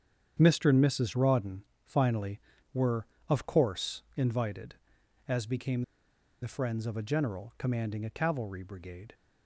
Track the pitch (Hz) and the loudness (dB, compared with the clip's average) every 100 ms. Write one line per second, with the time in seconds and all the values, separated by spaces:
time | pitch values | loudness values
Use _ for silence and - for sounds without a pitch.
0 | _ _ _ - 165 - 151 131 139 - | _ _ _ 6 6 8 4 6 4 2
1 | 117 123 135 131 101 95 - _ _ 143 | -2 2 2 2 0 -12 -14 _ _ 0
2 | 127 113 101 101 _ _ _ 127 127 117 | 2 0 -4 -8 _ _ _ -2 0 -2
3 | - _ - 147 - 165 120 92 - - | -6 _ -4 -2 2 4 4 0 -8 -10
4 | _ - 127 117 110 98 107 - _ _ | _ -2 0 0 -4 -6 -14 -18 _ _
5 | _ _ - 123 107 123 - 123 123 _ | _ _ -4 -4 -2 -4 -2 -2 -4 _
6 | _ _ _ _ 117 - 123 113 113 107 | _ _ _ _ -10 -4 -4 -2 -4 -6
7 | 104 151 131 92 110 _ 127 120 110 107 | -2 0 0 -4 -10 _ -2 -2 -2 -4
8 | 110 - 165 143 107 95 92 95 90 87 | -6 -2 -2 -2 -6 -8 -10 -12 -12 -14
9 | 110 - _ _ | -16 -20 _ _